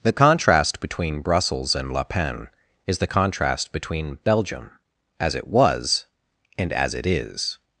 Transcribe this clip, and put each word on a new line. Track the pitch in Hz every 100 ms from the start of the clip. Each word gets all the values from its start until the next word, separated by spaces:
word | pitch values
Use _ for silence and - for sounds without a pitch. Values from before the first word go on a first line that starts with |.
The | 113
contrast | - 143 165 - 80 73 -
between | - - 82 76
Brussels | 73 85 - 67 67
and | 69 65
La | 65
Panne | 65 92 76 62 - _ _ _ -
is | 92
the |
contrast | 85 98 95 - 69 65 -
between | 76 - 80 78 69
Belgium | - 110 95 64 57 _ _ _ _ _
as | 82
it | 64 -
was | 110 117 62 62 - - _ _ _ _ -
and | 87
as | - 67
it | 62
is. | 90 82 55 50 - - _ _